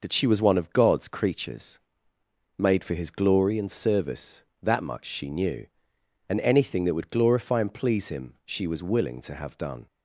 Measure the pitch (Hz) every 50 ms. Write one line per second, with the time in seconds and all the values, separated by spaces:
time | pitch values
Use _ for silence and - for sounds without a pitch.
0 | - 92 - - - 123 110 104 110 104 92 90 82 - _ 127 117 107 82 71
1 | - - - - - 98 - - - - 58 58 - - - - _ _ _ _
2 | _ _ _ _ _ _ _ _ _ _ _ - 98 98 95 92 - - 87 82
3 | 85 78 _ - 98 98 95 95 95 98 110 110 101 98 - - - 113 104 101
4 | 85 67 62 - - - - - _ _ _ _ - 107 110 - 90 71 58 57
5 | - - - - - 71 73 82 95 90 67 55 53 _ _ _ _ _ _ _
6 | _ _ _ _ _ - 95 110 - 120 127 143 135 - - 92 90 87 78 82
7 | - _ - 117 117 117 120 120 - - 127 117 107 101 - - - 123 113 104
8 | - - 80 67 65 62 - _ _ - - - 98 80 82 78 87 90 110 120
9 | 92 64 60 64 - - 73 73 73 69 - - 85 71 65 60 55 _ _ _